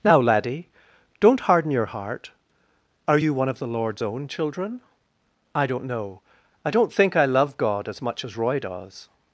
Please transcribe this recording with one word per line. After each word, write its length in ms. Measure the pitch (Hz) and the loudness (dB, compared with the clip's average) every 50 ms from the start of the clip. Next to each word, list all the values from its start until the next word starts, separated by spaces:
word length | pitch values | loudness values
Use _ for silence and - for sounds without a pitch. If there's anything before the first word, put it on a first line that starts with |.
| - | 6
"Now, 160 | 208 165 143 | 6 4 6
laddie, 480 | 123 117 110 104 - 120 127 160 170 _ _ _ _ _ _ _ _ _ _ _ | 6 4 2 2 0 -2 -10 -10 -14 _ _ _ _ _ _ _ _ _ _ _
don't 220 | 202 220 269 247 | 6 6 6 4
harden 300 | - - 180 170 151 156 | 2 2 2 2 2 0
your 140 | 139 123 110 | 0 0 -2
heart, 460 | 98 - 107 98 104 123 - - - _ _ _ _ _ _ _ _ _ _ _ _ _ _ _ | -2 -6 -10 -8 -8 -10 -12 -14 -20 _ _ _ _ _ _ _ _ _ _ _ _ _ _ _
are 120 | - 151 | 2 2
you 160 | 151 156 156 | 2 2 0
one 160 | 143 131 131 135 | 0 0 -2 -2
of 100 | 127 - | -2 -6
the 80 | 139 | -6
Lord's 360 | 117 117 113 113 110 104 - | -6 -4 -4 -4 -4 -4 -4
own 260 | 117 104 107 131 147 | -6 -6 -4 -8 -10
children?" 540 | 135 - - 160 151 143 180 185 208 240 247 _ _ _ _ _ _ _ _ _ _ _ _ _ _ _ | -10 -6 -6 -6 -6 -4 -6 -8 -8 -8 -12 _ _ _ _ _ _ _ _ _ _ _ _ _ _ _
"I 120 | 147 143 | -2 -2
don't 180 | 127 131 120 - | 0 -2 -6 -6
know. 360 | 131 123 113 104 98 92 90 _ _ _ _ _ _ _ _ _ | -6 -6 -6 -6 -8 -12 -16 _ _ _ _ _ _ _ _ _
I 60 | 156 | -2
don't 220 | 139 226 233 - | 2 2 0 2
think 220 | - - 196 185 - | 4 2 2 4 4
I 100 | 170 143 | 2 2
love 320 | 135 131 131 143 143 135 | 4 4 2 2 2 0
God 300 | - 135 110 104 101 101 | -2 0 0 0 -2 -4
as 140 | 110 101 - | -8 -10 -6
much 240 | 131 120 - - - | -6 -6 -6 -6 -10
as 120 | 120 98 | -10 -6
Roy 220 | 113 113 120 139 139 | -2 -2 -2 -2 -2
does." 480 | 107 95 92 90 92 95 - - - _ _ _ _ _ | -4 -6 -8 -10 -12 -14 -18 -20 -20 _ _ _ _ _